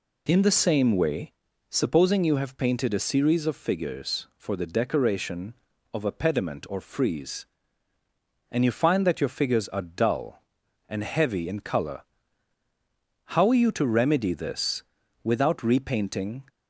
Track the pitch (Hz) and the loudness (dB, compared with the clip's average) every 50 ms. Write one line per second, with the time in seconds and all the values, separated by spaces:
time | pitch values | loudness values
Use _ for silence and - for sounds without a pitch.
0 | _ _ _ _ _ - 170 190 196 208 196 - - 180 156 143 131 120 104 90 | _ _ _ _ _ 2 2 4 4 4 2 2 2 2 2 4 4 2 4 4
1 | 85 76 71 - 151 - _ _ _ _ _ _ _ _ - - - 131 - 160 | 2 2 0 -4 -8 -10 _ _ _ _ _ _ _ _ -4 -4 -2 2 4 4
2 | 185 180 202 196 175 160 151 135 135 135 - - 135 123 127 117 135 117 104 95 | 4 4 2 0 2 2 0 0 -2 -6 -4 -2 0 0 0 0 0 -2 -2 -2
3 | - - - 139 143 151 160 170 151 156 139 - - - 98 80 80 71 64 67 | -2 0 0 2 2 4 2 2 0 -4 -4 -4 -4 -4 -2 -2 -2 -6 -6 -8
4 | 67 - - - - _ _ _ - - 104 87 90 82 82 113 123 127 - 147 | -8 -8 -8 -8 -10 _ _ _ -6 -6 -4 -4 -4 -2 0 -2 0 0 0 2
5 | 131 113 101 95 - - 87 87 92 107 120 _ _ _ _ _ _ _ - 107 | 2 2 0 0 -4 -6 -6 -8 -8 -10 -12 _ _ _ _ _ _ _ -8 -4
6 | 101 104 - _ - 160 151 123 95 82 71 73 - - 98 95 - - - - | -4 -4 -4 _ 0 0 2 2 -2 -2 -6 -10 -10 -8 -8 -8 -8 -8 -4 -2
7 | 135 104 82 76 67 - - - - _ _ _ _ _ _ _ _ _ _ _ | 0 0 -2 -4 -8 -10 -12 -14 -14 _ _ _ _ _ _ _ _ _ _ _
8 | _ _ _ _ _ _ _ _ _ _ - 123 123 123 113 - - 160 185 196 | _ _ _ _ _ _ _ _ _ _ -2 0 0 0 0 2 2 2 2 2
9 | 196 185 165 - 143 123 - - 147 123 123 113 98 - - 98 90 82 85 - | 2 0 2 0 -2 -4 0 -2 0 2 2 0 0 -2 -6 -6 -6 -6 -2 0
10 | 117 110 87 65 57 53 - _ _ _ _ _ _ _ _ _ _ _ 107 104 | 2 2 2 -2 -6 -12 -16 _ _ _ _ _ _ _ _ _ _ _ -6 -6
11 | 104 - - 156 160 127 104 90 82 85 101 104 _ - - 117 85 76 69 - | -6 -4 0 0 0 0 0 -4 -4 -4 -6 -8 _ -2 -2 -2 -2 -2 -8 -12
12 | _ _ _ _ _ _ _ _ _ _ _ _ _ _ _ _ _ _ _ _ | _ _ _ _ _ _ _ _ _ _ _ _ _ _ _ _ _ _ _ _
13 | _ _ _ _ _ - - 160 185 226 262 240 240 226 - - 151 123 110 113 | _ _ _ _ _ -2 2 4 4 4 4 4 4 2 2 0 0 2 4 2
14 | 123 143 156 135 110 92 85 78 82 73 67 - - - - - _ _ _ _ | 4 4 2 2 0 -2 -2 -2 -4 -6 -6 -6 -6 -6 -6 -8 _ _ _ _
15 | _ _ _ _ _ 113 120 113 135 151 170 - - 113 123 131 131 - 135 110 | _ _ _ _ _ -2 0 2 2 0 0 0 2 2 2 2 2 -2 -2 -2
16 | 101 95 - 101 95 101 117 135 - - _ _ _ | -2 -2 -4 -4 -6 -6 -8 -10 -14 -18 _ _ _